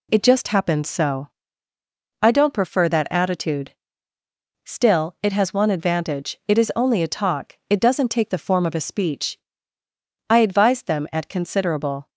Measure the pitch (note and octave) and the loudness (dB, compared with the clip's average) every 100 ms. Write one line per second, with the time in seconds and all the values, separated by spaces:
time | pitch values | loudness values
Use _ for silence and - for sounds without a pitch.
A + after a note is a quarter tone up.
0 | _ G#3+ - B3+ - G3+ F#3 D3+ D3 - | _ 2 4 2 2 -2 0 -2 -2 -2
1 | D3 C3+ C#3+ _ _ _ _ _ _ _ | -2 -2 -8 _ _ _ _ _ _ _
2 | _ _ A3 A#3+ D4 B3 F#3 F#3+ E3+ D#3+ | _ _ 2 4 2 0 -2 0 2 2
3 | - F3 F#3 F3+ E3 C#3+ C#3 _ _ _ | 0 -2 -2 -2 -4 -4 -6 _ _ _
4 | _ _ _ _ _ _ - - A#3 E3+ | _ _ _ _ _ _ -18 0 2 2
5 | D#3+ _ G#3 G3+ G3 G3 G#3+ F#3 E3+ F3 | 0 _ -2 0 0 0 0 0 0 -2
6 | E3 C#3 - - - G#3 A3+ - B3+ G#3+ | -2 -6 -8 -10 0 2 2 0 0 0
7 | E3 - G3 C#3+ - _ _ G3 A#3 C4 | -2 -2 -2 -4 -8 _ _ 2 2 2
8 | B3 A#3+ G#3+ E3+ - F#3 F3 D#3+ - - | -2 -2 -2 -4 0 0 0 -2 -6 -4
9 | F3+ C#3+ - - _ _ _ _ _ _ | -4 -4 -8 -10 _ _ _ _ _ _
10 | _ _ _ A#3 A3 G3 A3+ C4 - D3+ | _ _ _ 2 4 4 2 2 -2 -4
11 | D3 D#3+ - F3+ F3 G3 F#3 D3+ D3 C#3 | -2 -6 -6 -6 -2 -2 -2 -2 -4 -6
12 | - | -10